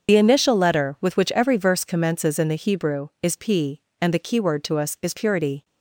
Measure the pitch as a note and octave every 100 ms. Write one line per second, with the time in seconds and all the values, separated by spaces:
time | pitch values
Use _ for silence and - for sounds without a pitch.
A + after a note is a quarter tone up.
0 | - G#3 G#3+ C#4 - G#3+ F3 E3 C#3 C#3
1 | F#3 - F#3 - B3 A#3 F#3+ F3+ - E3+
2 | E3 E3 D#3+ D3 D#3 D#3 - F#3+ D#3 C#3+
3 | C#3+ _ F3 - - F#3+ C#3+ C#3+ _ _
4 | F3 E3 - A#3 F#3 D3 - D3+ D3 -
5 | F3 - A3 F#3 D3 C#3+ _ _